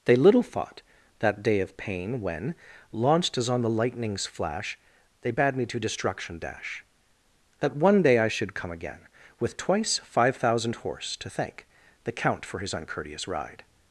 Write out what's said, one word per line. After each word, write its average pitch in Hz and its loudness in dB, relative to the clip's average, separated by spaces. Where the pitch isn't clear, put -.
They 120 8
little 202 8
thought, - -6
that 104 0
day 107 4
of 92 -4
pain 101 -6
When, 95 -4
launched 147 2
as 120 -2
on 123 2
the 113 0
lightning's 113 -2
flash, - -6
They 123 -2
bade 139 0
me 127 0
to 120 -6
destruction 101 -4
dash, - -12
That 143 0
one 190 6
day 131 8
I 113 4
should 107 -4
come - -8
again, 80 -10
With - -2
twice 214 0
five 123 2
thousand 117 2
horse, - -8
to - -12
thank - -6
The 120 -4
Count 117 -2
for - -8
his 98 -6
uncourteous 76 -8
ride. 73 -6